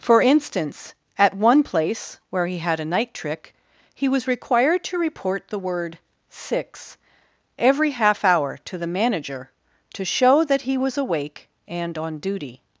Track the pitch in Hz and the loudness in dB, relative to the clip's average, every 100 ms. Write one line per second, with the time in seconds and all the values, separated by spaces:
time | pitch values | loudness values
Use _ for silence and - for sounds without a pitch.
0 | - 226 233 302 - 196 156 - - - | 4 4 6 4 2 -4 -4 -8 -20 -20
1 | _ - 202 196 220 285 277 170 160 226 | _ 2 2 4 4 6 4 0 0 -4
2 | - - _ 185 175 180 170 160 156 180 | -8 -18 _ -4 -2 -2 -2 -2 -2 -2
3 | 247 - 151 160 - _ _ _ _ _ | -2 -6 -8 -8 -10 _ _ _ _ _
4 | 269 269 254 240 - 240 269 359 - 359 | 0 0 -2 -4 0 2 4 2 -2 -4
5 | 330 - 185 190 _ 202 185 175 170 170 | -4 -2 -4 -4 _ -6 -4 -4 -6 -10
6 | _ _ _ - - 202 - - - - | _ _ _ -18 -4 -4 -4 -16 -20 -20
7 | _ _ _ _ _ - 247 277 302 247 | _ _ _ _ _ 0 2 2 -2 2
8 | 214 208 196 175 143 131 - 180 170 180 | 2 2 2 2 0 -6 -12 -8 -4 -2
9 | 240 185 139 135 131 _ _ _ _ - | -2 -2 -6 -12 -12 _ _ _ _ -10
10 | 190 - 254 294 302 277 254 269 262 285 | -6 2 4 6 4 0 0 -2 -2 -2
11 | 254 160 147 - _ _ - 175 170 160 | -2 -2 -4 -12 _ _ -10 -6 -6 -6
12 | 160 156 185 202 139 127 _ _ | -6 -6 -6 -6 -8 -14 _ _